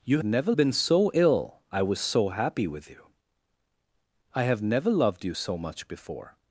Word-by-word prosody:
You 140 +4 +2
never 120 - 0
been 140 -3 +3
so 180 +9 +3
ill, 170 +1 +2
I 95 - -2
was 95 -1 -1
so - - +1
happy - - -2
with 75 0 -11
you! - - -23 1.3
I 130 - 0
have 120 -3 0
never 120 - 0
loved 105 - +1
you 90 -3 -5
so 85 - -5
much 80 -2 -10
before!" - - -13
120 Hz, 175 wpm, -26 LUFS, 95-150 Hz, 1.3 s, been